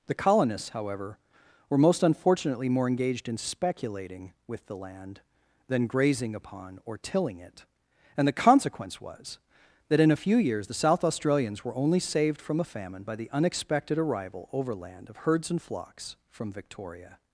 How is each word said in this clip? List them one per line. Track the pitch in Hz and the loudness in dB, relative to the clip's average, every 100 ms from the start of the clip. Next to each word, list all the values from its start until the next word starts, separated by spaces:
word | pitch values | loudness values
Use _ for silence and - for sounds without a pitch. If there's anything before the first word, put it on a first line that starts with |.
| - | -6
The | |
colonists, | - 196 214 135 98 - | 0 4 6 4 -2 -8
however, | 117 104 101 101 104 _ _ _ _ _ | -8 -6 -8 -10 -14 _ _ _ _ _
were | 139 | 6
most | 160 175 | 6 6
unfortunately | 170 151 185 185 156 120 131 | 2 4 2 2 0 -4 0
more | 127 127 | 0 0
engaged | 123 127 120 - | 0 -2 -4 -6
in | 113 | -6
speculating | - - 180 175 120 98 92 92 92 _ - | -8 -4 -4 -2 -8 -8 -12 -14 -16 _ -12
with | 113 | -12
the | _ | _
land, | 98 95 95 95 104 _ _ _ _ _ | -12 -12 -14 -16 -16 _ _ _ _ _
than | 127 117 | 0 2
grazing | 131 143 127 120 | 2 2 2 -4
upon | 107 - 98 92 92 | -8 -12 -14 -14 -16
or | - 107 | -12 -12
tilling | - 190 160 90 | -4 -2 -2 -6
it; | 87 - _ _ _ _ _ - | -16 -20 _ _ _ _ _ 0
and | 143 | 0
the | |
consequence | - 226 269 - - 95 - | 6 8 8 4 -8 -12 -12
was, | 95 - - - _ _ _ _ _ | -14 -14 -16 -18 _ _ _ _ _
that | 151 | 6
in | 160 | 6
a | |
few | 147 190 233 | 6 4 2
years | 165 107 98 | 2 0 -4
the | |
South | 113 156 175 | 0 2 4
Australians | 165 - 151 143 117 104 123 | 2 0 2 2 0 -4 -6
were | 123 | 0
only | 143 180 | 2 2
saved | - 156 151 151 | 0 0 0 -2
from | - 156 | -4 -4
a | 170 | -4
famine | 110 92 92 | -8 -10 -10
by | 98 | -10
the | 110 113 | -10 -6
unexpected | 139 170 - - 147 - 156 | 0 0 0 -4 -4 -2 -2
arrival | 160 107 92 92 - | -2 -2 -6 -12 -6
overland | 135 131 98 87 92 98 | -6 -4 -6 -10 -14 -18
of | 107 | -4
herds | 165 165 160 | 0 0 0
and | 170 | -6
flocks | - 98 87 - - - _ | -4 -10 -10 -16 -18 -18 _
from | - 110 | -12 -10
Victoria. | 98 - - 92 87 90 - _ | -10 -14 -14 -14 -14 -20 -20 _